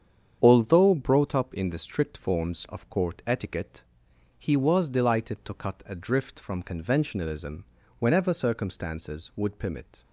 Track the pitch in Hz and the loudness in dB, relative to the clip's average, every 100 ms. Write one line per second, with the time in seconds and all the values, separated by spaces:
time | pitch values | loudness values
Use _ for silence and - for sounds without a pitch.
0 | _ _ _ _ 120 123 110 170 196 170 | _ _ _ _ 8 8 6 6 6 2
1 | 127 139 143 139 - - 95 82 - - | 2 2 2 -2 -4 -4 -4 -4 -6 -4
2 | 147 - - 87 82 85 - 104 - 101 | -4 -4 -2 -2 -2 -6 -10 -14 -6 -2
3 | 87 - - 127 - - - - _ _ | -2 -4 -6 -4 -4 -6 -8 -14 _ _
4 | _ _ _ _ - 143 135 180 160 127 | _ _ _ _ 0 2 2 0 0 0
5 | 123 113 - 110 - 98 101 - - 92 | 2 0 -2 -10 -10 -8 -8 -8 -12 -12
6 | 87 131 - - - 92 - 85 82 139 | -2 -2 -2 -16 -8 -8 -6 -8 0 0
7 | 147 98 80 78 78 80 - _ _ _ | 0 -4 -4 -6 -8 -10 -16 _ _ _
8 | 117 170 180 170 123 113 98 - 85 80 | 2 2 0 0 -2 -2 -4 -4 -8 -8
9 | - 76 - - 104 - 98 67 - - | -8 -10 -10 -4 -4 -4 -8 -8 -12 -20
10 | _ | _